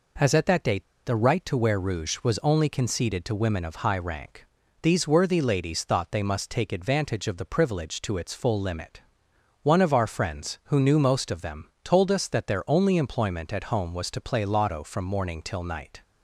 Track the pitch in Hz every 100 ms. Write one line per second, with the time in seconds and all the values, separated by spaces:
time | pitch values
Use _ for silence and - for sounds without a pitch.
0 | _ - 139 156 - 175 - 98 _ _
1 | - 117 120 180 - 131 113 101 95 87
2 | 78 - 123 107 147 156 151 - 120 -
3 | 120 95 - 104 113 101 82 - 113 95
4 | 87 78 - - _ _ _ _ 160 175
5 | - 156 185 180 131 95 82 82 - 98
6 | 85 110 101 98 - - 110 92 90 143
7 | 147 104 - 90 95 - 156 95 78 -
8 | - 95 - - 127 107 98 82 - -
9 | _ _ _ _ _ _ 143 175 185 135
10 | 107 - 95 73 - - - 143 135 151
11 | 135 131 - 87 82 76 - _ - 180
12 | 190 196 - 190 - 107 - 156 196 180
13 | 135 - 104 87 82 101 - 110 87 87
14 | 87 - - 120 101 107 104 78 76 -
15 | 92 101 90 80 - 92 87 80 65 -
16 | _ _